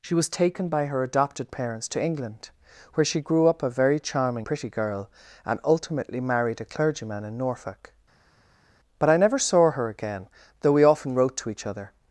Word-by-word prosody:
She 175 - -3
was 165 -1 +2
taken 180 +2 0
by 150 -3 -1
her 135 -2 -2
adopted 135 0 -1
parents 115 -2 -6
to - - -3
England, 130 -9 -5 0.5
where 155 - +3
she 160 +2 0
grew 160 +2 +2
up 165 0 +4
a 135 - -1
very 130 +4 +2
charming 125 -6 -2
pretty 130 +1 -6
girl, 105 -2 -5 0.3
and - - -3
ultimately 155 -5 -1
married 120 -2 -1
a - - -9
clergyman 115 -8 -3
in 110 +3 -10
Norfolk. 130 -1 -7 1.1
But 150 +1 +4
I 160 - +7
never 215 +8 +4
saw 175 - +5
her 120 -5 -3
again, 105 -3 -9 0.3
though 145 - +5
we 145 +1 +7
often 150 -3 +4
wrote 130 0 +2
to 115 - -5
each 105 - -10
other. 100 -1 -9
135 Hz, 190 wpm, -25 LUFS, 115-155 Hz, 1.1 s, I